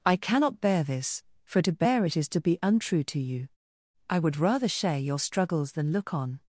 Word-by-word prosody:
I 180 -1 +5
cannot 255 +5 +1
bear 195 -4 +3
this, 130 -2 -3 0.2
for 185 - +2
to 185 - +1
bear 225 +4 +3
it 165 - -1
is 150 -2 0
to 175 - 0
be 170 +2 +1
untrue 195 -6 +2
to 145 +1 -4
you. 130 0 -5 0.6
I 180 - +1
would 160 -4 0
rather 230 - +2
share 175 -4 0
your 140 +1 -2
struggles 165 -4 -1
than 155 -1 -1
look 200 -1 -3
on. 130 -3 -4
170 Hz, 210 wpm, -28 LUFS, 145-195 Hz, 0.6 s, I